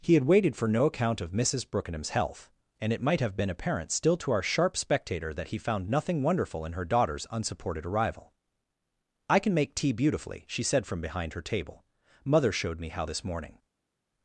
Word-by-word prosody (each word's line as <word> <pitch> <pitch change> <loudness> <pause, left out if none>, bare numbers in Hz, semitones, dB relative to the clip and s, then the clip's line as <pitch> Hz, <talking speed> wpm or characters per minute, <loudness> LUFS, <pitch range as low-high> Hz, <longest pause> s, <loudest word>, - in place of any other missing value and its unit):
He 170 - +6
had 150 -5 +5
waited 180 +1 +6
for 115 - -1
no 115 +6 +5
account 115 -6 -1
of 85 -1 -7
Missus 120 +4 +1
Brookenham's 85 -8 -4
health, - - -2 0.3
and 110 +1 -1
it 115 - -2
might 160 +6 +3
have 115 -6 -2
been 100 -2 0
apparent 85 -3 -4
still 165 +3 +4
to - - -3
our - - +3
sharp 180 +3 +2
spectator 90 - -1
that 80 +1 -7
he 110 - -5
found 105 -6 -3
nothing 150 0 0
wonderful 150 - 0
in 80 - -8
her 90 0 -5
daughter's 100 -9 +1
unsupported 115 -2 -5
arrival. - - -2 1.0
"I 190 - +8
can 195 +1 +2
make 150 -4 +1
tea 145 - +2
beautifully," 140 +6 -1
she - - -3
said - - +2
from 85 - -5
behind 80 -1 -5
her - - -7
table. - - -5 0.4
"Mother - - +5
showed 80 -1 -2
me 80 -1 -8
how - - -4
this - - -5
morning." - - -8
115 Hz, 200 wpm, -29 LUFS, -, 1.0 s, I